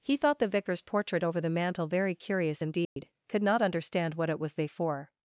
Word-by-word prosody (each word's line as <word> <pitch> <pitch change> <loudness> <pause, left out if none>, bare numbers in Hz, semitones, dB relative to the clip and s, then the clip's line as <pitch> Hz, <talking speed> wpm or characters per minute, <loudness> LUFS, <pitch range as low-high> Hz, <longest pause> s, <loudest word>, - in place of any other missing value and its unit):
He 280 0 +2
thought 290 0 +3
the 235 - +4
Vicar's 195 -3 -1
portrait 205 -5 -1
over 170 0 +1
the 165 -1 -1
mantel 175 +1 0
very 180 +3 +1
curious 165 -4 -1
indeed, 160 -3 -3 0.2
could 210 -1 0
not 210 +3 +4
understand 170 -3 +1
what 165 -1 0
it 155 - -1
was 155 -1 -3
they 155 -1 -1
for. 150 -3 -4
175 Hz, 215 wpm, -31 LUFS, 160-195 Hz, 0.2 s, the